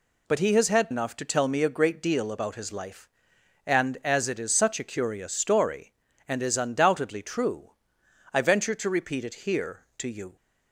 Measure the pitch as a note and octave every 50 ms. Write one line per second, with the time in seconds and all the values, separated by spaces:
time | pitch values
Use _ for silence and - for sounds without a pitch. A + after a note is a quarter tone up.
0 | _ _ _ _ _ _ D#3 C#3+ F3+ G#3+ G#3 A3 A3 - G3+ A3+ A3 - B2 A#2+
1 | A#2 A#2 - - C#3+ - - D3+ C#3 C3+ C3+ C#3+ D3+ D3+ B2+ D3+ D#3 E3 E3 D#3
2 | - E3 D#3+ C3 A2 G#2+ G#2+ G#2 A2 G#2+ - A#2 G#2 F#2+ G#2 G2 F#2+ G2 F#2+ -
3 | - _ _ _ _ _ _ _ _ _ _ _ _ - C#3+ C3 B2+ C3 B2+ -
4 | - D3 C#3 C#3 A#2+ C3 B2 A2 A#2 A2 - - - A2+ - - C3 - - -
5 | B2+ A2+ G#2+ G2+ F#2 E2+ - - - - G#3 A3 D#3+ F#2 C#2+ C2+ - _ _ _
6 | _ _ _ _ _ - C3+ B2+ B2+ B2+ B2 B2+ B2 A#2+ A#2 D3+ D#3+ F#3 F#3+ D#3
7 | C#3 A2 G#2+ G#2 - - - A#3 B3 F#3+ G2 D2 - _ _ _ _ _ _ _
8 | _ _ _ _ _ - - C3+ B2+ D#3 G3 G#3 - - A3 - - G3 F#3 F3
9 | F3 - D3+ C3 A#2 A#2 - - - G3+ F#3+ C3+ F2 E2 F2+ - _ _ _ -
10 | - B2+ A2 G#2 F#2+ F#2 F#2 _ _ _ _ _ _ _